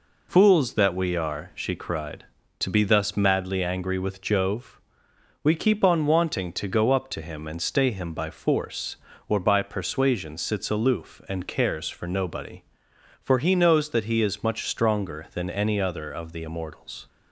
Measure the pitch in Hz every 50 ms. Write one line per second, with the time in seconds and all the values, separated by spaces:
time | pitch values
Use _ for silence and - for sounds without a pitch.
0 | _ _ _ _ _ _ - 180 208 208 185 160 135 113 - - 101 95 87 92
1 | 92 90 87 85 80 78 76 76 - - - - - - 90 - - - 87 78
2 | 76 76 80 - - _ _ _ _ _ _ _ - 95 90 107 107 95 107 104
3 | 101 - - 101 101 98 95 95 92 92 98 95 90 87 92 95 87 95 92 92
4 | 92 95 92 - - - 107 95 95 95 104 120 - - - _ _ _ _ _
5 | _ _ _ _ _ _ _ _ _ 147 165 160 - 214 214 208 202 185 175 160
6 | 151 147 156 165 170 160 - 104 92 87 - - - 98 92 110 107 120 135 131
7 | - - - 92 78 82 80 76 78 78 80 82 - - - 139 135 127 107 95
8 | 90 85 80 80 80 78 - - - 151 143 107 - - - - - - - _
9 | _ - - - _ - 104 101 90 107 101 101 98 - - 98 90 - - -
10 | 131 139 127 95 87 78 76 76 - - 110 101 - - 107 107 117 131 123 85
11 | - - - - - - 98 92 90 - - - 123 104 82 78 80 - - -
12 | - 87 90 98 92 85 - 73 71 76 - - _ _ _ _ _ _ _ _
13 | _ - - _ _ - 131 123 127 180 190 180 175 170 160 156 147 - - 117
14 | 101 110 113 113 110 101 - - - 113 110 - - - - - 117 110 107 104
15 | 98 85 76 78 80 - _ - 87 90 - 98 104 107 107 101 98 92 82 82
16 | 76 76 69 82 85 82 82 82 80 80 80 82 80 78 73 - - - - -
17 | - _ _ _ _ _